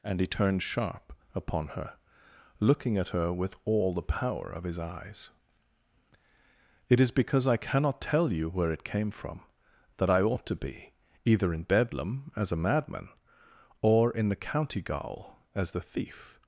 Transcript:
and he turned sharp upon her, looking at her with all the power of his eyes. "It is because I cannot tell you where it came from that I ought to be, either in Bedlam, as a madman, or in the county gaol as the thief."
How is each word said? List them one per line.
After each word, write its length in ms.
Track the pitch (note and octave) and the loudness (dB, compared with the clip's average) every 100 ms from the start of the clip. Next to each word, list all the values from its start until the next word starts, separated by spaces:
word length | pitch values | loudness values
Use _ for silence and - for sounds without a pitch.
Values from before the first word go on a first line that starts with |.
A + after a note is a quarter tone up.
and 160 | G#2 F#2 | -4 0
he 80 | F#2 | 0
turned 360 | - G2+ F#2+ | 2 2 2
sharp 500 | - - G2+ - - - _ | -2 -4 -4 -6 -16 -20 _
upon 340 | F#2+ - D#2+ D#2 | -8 -4 -4 -4
her, 260 | - - - _ _ - - - _ | -8 -10 -14 _ _ -20 -20 -20 _
looking 380 | G#2+ C#3+ B2+ G2+ | 2 4 2 0
at 120 | F2+ | 0
her 260 | F2+ E2+ | 0 0
with 220 | F2+ F#2+ - | -2 -4 -4
all 280 | - A2 F#2+ | -2 0 2
the 100 | F2 | -2
power 480 | - - B2 F2+ - | -2 -2 -2 -4 -6
of 140 | E2 | -8
his 140 | F2 E2+ | -6 -6
eyes. 520 | E2 F2 E2 G#2 - _ _ _ _ _ _ _ _ _ _ _ _ _ _ _ _ | -8 -10 -12 -12 -12 _ _ _ _ _ _ _ _ _ _ _ _ _ _ _ _
"It 120 | A#2+ | 4
is 100 | B2+ | 6
because 360 | C3+ A#2+ C3+ B2+ | 4 2 2 2
I 100 | A#2 | 0
cannot 440 | - C3+ D3 - | 0 0 0 -2
tell 300 | - D3+ E3 | 0 2 2
you 180 | E2 D#2+ | 0 -2
where 240 | F2+ E2+ | 0 0
it 100 | D#2 | -2
came 280 | - G#2 G#2 | -4 -2 -2
from 300 | - - - - _ _ _ _ - | -6 -10 -12 -18 _ _ _ _ -2
that 140 | F#2 | 4
I 100 | F#2 | 6
ought 240 | G#2 B2+ - | 4 0 -4
to 80 | |
be, 380 | F2 C#2 - - _ _ _ | -6 -6 -10 -20 _ _ _
either 280 | - G#2+ F#2 | 2 4 4
in 100 | E2 | 0
Bedlam, 720 | E2+ G2 A#2 C#2 D#2+ C3 C#3+ - | 2 2 2 -2 -4 -6 -8 -4
as 160 | G2+ | -2
a 40 | D#2+ | 0
madman, 520 | F2+ D3 - - F#2+ - _ _ _ - _ _ | 0 0 -2 -10 -12 -20 _ _ _ -20 _ _
or 300 | A2 A2 A#2 | 4 4 4
in 180 | A2+ G#2+ | 2 0
the 80 | G2 | 0
county 440 | - D3 D#3 G#2 | -2 -4 -2 -4
gaol 560 | - D2 - - - - _ | -4 -6 -6 -10 -14 -20 _
as 160 | G2+ F2+ | -4 -2
the 100 | - | -4
thief." 560 | - - - - - - | -4 -6 -6 -10 -20 -20